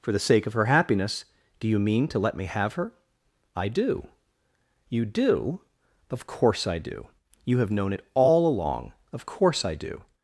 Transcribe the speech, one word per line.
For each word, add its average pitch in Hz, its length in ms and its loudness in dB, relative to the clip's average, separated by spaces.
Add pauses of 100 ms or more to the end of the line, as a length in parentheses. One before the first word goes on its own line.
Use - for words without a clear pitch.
For - 100 -4
the 101 80 0
sake 110 280 4
of 104 60 -6
her 110 120 2
happiness, 113 600 2 (340)
do 113 80 -4
you 110 120 2
mean 107 300 2
to 113 100 -2
let 104 160 0
me 95 100 -6
have 104 280 -4
her?" 202 200 -6 (600)
"I 92 120 -2
do." 190 400 -2 (800)
"You 117 160 0
do?" 160 560 0 (480)
"Of - 180 -10
course - 400 2
I 85 120 -2
do. - 280 -10 (380)
You 123 140 2
have 107 120 0
known 98 220 0
it - 220 -6
all 165 340 4
along. 78 460 -2 (180)
Of - 140 -14
course - 400 0
I 82 100 -4
do. - 280 -10 (200)